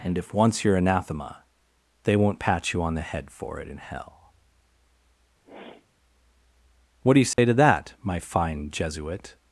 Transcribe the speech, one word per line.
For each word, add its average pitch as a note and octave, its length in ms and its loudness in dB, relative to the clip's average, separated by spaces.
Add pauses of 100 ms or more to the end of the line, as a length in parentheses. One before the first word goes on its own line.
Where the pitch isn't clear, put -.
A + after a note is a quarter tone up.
And F2+ 140 -4
if - 160 -8
once G#2+ 320 2
you're G2+ 100 4
anathema F2+ 680 -2 (600)
they G#2 120 2
won't G#2 240 2
pat - 340 -2
you F2+ 80 -2
on D#2+ 140 -2
the D#2+ 120 -6
head C#2+ 220 -10
for - 300 -12
it - 80 -12
in - 100 -14
hell. - 560 -16 (2750)
What C3 120 6
do C#3 40 8
you B2+ 60 6
say A#2+ 200 2
to A#2+ 100 4
that, A#2+ 460 4
my F2+ 200 -4
fine D#2 500 -2
Jesuit?" D#2+ 640 -8 (160)